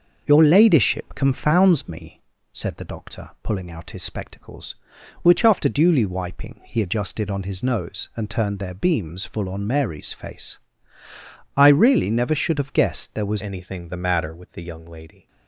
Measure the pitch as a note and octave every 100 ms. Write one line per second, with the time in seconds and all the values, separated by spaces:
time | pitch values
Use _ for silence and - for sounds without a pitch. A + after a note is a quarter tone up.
0 | _ _ - D3 D#3 F3+ A3+ D#3+ - -
1 | - - C#3 C3 D3+ E3+ F#3+ E3 - -
2 | - _ _ _ _ - G2 E2+ E2 F2
3 | - - D#2+ - - G2 F2 E2 - F#2+
4 | - - - - - - - - _ -
5 | - - E3+ F3+ A3+ - C3+ B2 F3 D#3
6 | G2+ F#2 F2+ - - - - A#2 F#2 A2
7 | G2+ - G2 G2 F#2+ F#2 B2+ A#2 E2+ -
8 | - - G#2+ - G#2 G2 F#2 F#2 F#3 C#3
9 | D#2+ F2 - A2+ F#2+ F#2+ G2+ C#3+ A#2 D#2
10 | - - E2+ E2 - - _ _ _ -
11 | - - - - - - D3 D3 A#3 B3
12 | G2 A#2 B2 D3+ - C#3 C3+ - G#2 -
13 | - - G2+ G#2 G#2 F#2+ F2+ F#2+ E2+ F2+
14 | F2+ F2 D#2+ E2 - - E2+ E2 E2 E2
15 | D#2+ G2 _ _